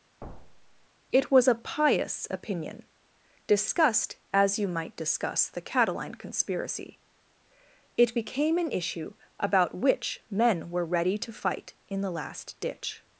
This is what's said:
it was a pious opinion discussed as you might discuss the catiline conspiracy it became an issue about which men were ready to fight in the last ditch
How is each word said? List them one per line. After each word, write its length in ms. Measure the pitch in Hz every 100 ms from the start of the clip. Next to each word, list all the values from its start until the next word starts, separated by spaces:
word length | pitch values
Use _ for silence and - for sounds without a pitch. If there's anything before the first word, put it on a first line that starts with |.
| _ _ - - - - - - _ _ _
it 200 | 269 262
was 160 | 269 247
a 80 | 226
pious 720 | - - 302 180 - - -
opinion 540 | - - 175 156 - - _ _ _ _ _ -
discussed 680 | 202 - - 294 214 - - _
as 280 | 202 202 202
you 80 | 196
might 280 | 170 165 -
discuss 520 | 156 - 156 - -
the 140 | -
catiline 560 | - 262 220 170 147 -
conspiracy 800 | - - - 180 - - - _ _ _ _ _ _ _ _ _ _ -
it 180 | 233
became 440 | 240 226 262 311 339
an 160 | 330
issue 420 | 185 - 165 156 - - _
about 380 | 180 190 180 180
which 480 | 254 - - - _
men 400 | 196 233 175 170
were 120 | 175
ready 320 | 165 170 175 208
to 120 | -
fight 420 | 214 - - - _ _
in 140 | 196
the 80 | 196
last 500 | 170 135 - - -
ditch 460 | 170 - - - _